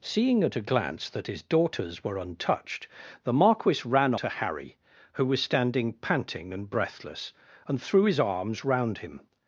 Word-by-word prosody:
Seeing 235 -1 +2
at 160 - +1
a 120 - -1
glance 105 - -1
that - - -7
his - - -7
daughters 160 - 0
were 100 - -4
untouched, 90 -2 -3 0.4
the 120 - -1
marquis 175 - +4
ran 135 0 +4
to - - -3
Harry, - - -5 0.4
who 135 - +1
was 130 0 +1
standing 125 -2 +1
panting 95 -5 -3
and 100 +2 -8
breathless, - - -5 0.3
and 135 -3 -3
threw 195 +6 +4
his 205 -3 +3
arms 105 +8 -1
round 125 -6 +1
him. - - -13
125 Hz, 165 wpm, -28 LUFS, 105-155 Hz, 0.4 s, marquis